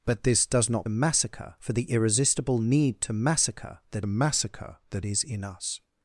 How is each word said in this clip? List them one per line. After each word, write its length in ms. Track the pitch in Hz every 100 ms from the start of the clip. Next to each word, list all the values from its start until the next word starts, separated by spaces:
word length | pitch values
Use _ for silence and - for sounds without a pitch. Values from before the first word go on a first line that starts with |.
But 180 | - 117
this 220 | 127 113
does 240 | - 127 113
not 200 | 113 110
massacre 680 | 107 156 - 117 - - -
for 120 | -
the 180 | 117 120
irresistible 680 | 120 110 113 139 - 135 123
need 420 | 113 143 143 110
to 100 | -
massacre 680 | 107 127 160 - - - - _
that 160 | 107 101
massacre 720 | 104 147 - - - - - _
that 180 | 101 101
is 180 | 101
in 200 | - 107
us. 360 | 98 95 - - _ _